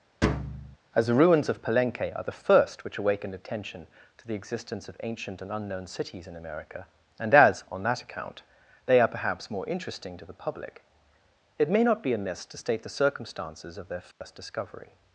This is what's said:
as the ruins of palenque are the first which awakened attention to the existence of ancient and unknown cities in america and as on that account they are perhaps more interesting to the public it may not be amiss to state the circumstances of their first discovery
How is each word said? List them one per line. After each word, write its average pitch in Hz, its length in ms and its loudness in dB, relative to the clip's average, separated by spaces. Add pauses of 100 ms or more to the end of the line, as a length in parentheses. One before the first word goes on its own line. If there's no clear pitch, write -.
(960)
as 117 120 4
the 120 80 4
ruins 156 340 6
of - 140 -4
palenque 113 520 0
are - 80 -6
the - 80 -4
first - 540 4
which - 160 -8
awakened 101 340 0
attention 92 540 -10 (300)
to - 100 -20
the 113 80 -6
existence 104 540 -8
of - 160 -16
ancient 110 360 -8
and 95 120 -8
unknown 98 340 -6
cities 92 400 -10
in 87 80 -12
america 82 500 -10 (360)
and 110 120 2
as 123 380 8
on 95 140 -8
that 123 180 -2
account - 400 -12 (440)
they 127 120 6
are 113 100 6
perhaps 110 440 -4
more 95 160 -6
interesting 98 480 -8
to - 80 -16
the 92 80 -16
public - 500 -10 (800)
it 147 100 4
may 220 140 4
not 233 180 2
be 127 100 0
amiss 98 340 -2
to - 100 -18
state 113 260 -4
the 107 60 -10
circumstances 92 920 -2
of 92 80 -12
their 90 140 -8
first - 340 -18
discovery - 560 -10 (240)